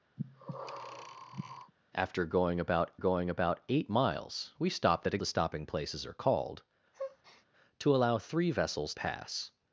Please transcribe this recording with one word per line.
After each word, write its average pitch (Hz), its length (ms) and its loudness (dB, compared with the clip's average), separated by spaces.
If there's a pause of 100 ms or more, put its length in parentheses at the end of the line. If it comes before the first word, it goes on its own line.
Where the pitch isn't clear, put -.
(1900)
After 92 300 0
going 87 340 4
about 85 360 2
going 90 340 2
about 87 400 0
eight 131 200 0
miles 104 720 0
we 180 100 0
stopped 90 380 2
at 92 80 2
a 107 40 0
the 95 80 0
stopping 80 420 0
places 73 380 -4
are - 80 -10
called) - 520 0 (1160)
to 143 160 6
allow 120 240 4
three 165 320 0
vessels 78 420 0
pass. - 600 -6 (220)